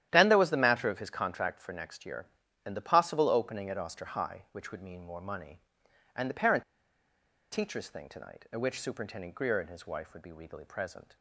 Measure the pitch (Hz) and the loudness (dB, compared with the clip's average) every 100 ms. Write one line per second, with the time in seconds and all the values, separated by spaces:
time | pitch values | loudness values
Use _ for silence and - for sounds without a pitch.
0 | _ 170 208 214 175 151 127 120 113 101 | _ 8 10 8 8 6 6 6 2 -2
1 | 101 - 95 87 92 - - 87 82 - | -8 -4 -4 -2 -4 -4 -12 -10 -10 -12
2 | 92 62 - _ _ _ 104 98 - 170 | -10 -10 -12 _ _ _ -10 -8 4 4
3 | 165 156 147 120 113 110 98 95 82 - | 4 0 4 4 2 -8 -6 -6 -6 -10
4 | 87 110 85 92 - 104 - 101 95 90 | -8 -4 -4 -6 -14 -14 -12 -12 -12 -14
5 | 87 87 95 98 76 82 _ _ _ _ | -12 -10 -8 -10 -12 -20 _ _ _ _
6 | _ - 127 131 226 156 - _ _ _ | _ -6 -6 0 2 0 -2 _ _ _
7 | _ _ _ _ _ - 208 113 - 87 | _ _ _ _ _ -4 -4 -6 -8 -12
8 | 71 - 55 50 - 117 127 - - 117 | -12 -14 -14 -18 -10 -2 -2 -2 -8 -6
9 | 104 107 87 - 131 104 82 87 - 80 | -8 -8 -10 -4 0 0 -2 -12 -8 -8
10 | 78 85 87 80 82 76 76 - 92 - | -8 -14 -16 -14 -14 -14 -10 -8 -8 -8
11 | - _ | -20 _